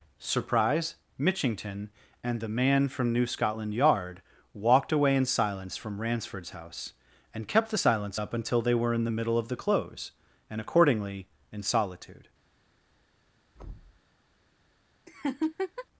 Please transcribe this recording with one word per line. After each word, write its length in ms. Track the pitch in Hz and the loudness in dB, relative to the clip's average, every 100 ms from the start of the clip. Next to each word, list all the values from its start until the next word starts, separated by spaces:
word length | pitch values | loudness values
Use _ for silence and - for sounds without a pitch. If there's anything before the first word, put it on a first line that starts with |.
| _ _ | _ _
SURPRISE 760 | - 127 - 117 110 151 160 - _ - | -2 -2 2 2 4 2 -2 -10 _ -2
Mitchington 720 | 156 185 131 104 104 101 104 _ - _ | 0 0 -2 -2 -6 -8 -8 _ -20 _
and 160 | 123 117 | -4 -2
the 80 | 107 | -2
man 400 | 113 131 139 139 | 0 4 4 2
from 260 | - 120 | 0 0
New 140 | 120 123 | 2 0
Scotland 460 | - 110 110 107 | 0 0 0 -4
Yard 480 | 107 151 107 90 90 _ _ _ | 2 4 4 -2 -12 _ _ _
walked 380 | 104 110 131 - | -2 4 4 4
away 240 | 147 143 | 2 4
in 100 | 135 | 4
silence 520 | 131 - 107 98 95 - | 2 0 0 -2 -8 -10
from 240 | 110 101 | -8 -4
Ransford's 480 | 113 117 - 98 87 | -2 -2 -4 -10 -10
house 420 | 90 85 - - _ _ _ _ | -12 -12 -12 -14 _ _ _ _
and 140 | 113 107 | -10 2
kept 220 | 214 220 | 0 2
the 80 | |
silence 440 | 214 131 110 101 107 | 2 2 2 -2 -4
up 160 | 104 | -4
until 300 | 117 110 120 | -4 0 2
they 120 | 117 | 2
were 200 | 120 120 | 2 2
in 100 | 117 | 0
the 60 | 113 | 0
middle 300 | 113 113 117 | 0 0 0
of 100 | 113 | -2
the 80 | 127 | -4
Close 540 | - 185 87 87 - _ _ _ _ | 0 0 0 -12 -14 _ _ _ _
and 100 | 110 | -10
accordingly 680 | 107 170 160 110 101 98 95 _ _ | 0 4 6 4 -2 -6 -12 _ _
in 100 | 107 | -8
solitude. 680 | 101 117 101 90 - - - _ _ _ _ _ _ _ _ _ _ _ _ - - - - _ _ _ _ _ _ _ _ _ _ _ - - 285 - 320 - 381 - - | 0 0 0 -6 -16 -20 -20 _ _ _ _ _ _ _ _ _ _ _ _ -16 -14 -14 -18 _ _ _ _ _ _ _ _ _ _ _ -20 -6 -4 -2 -4 -2 -6 -6 -14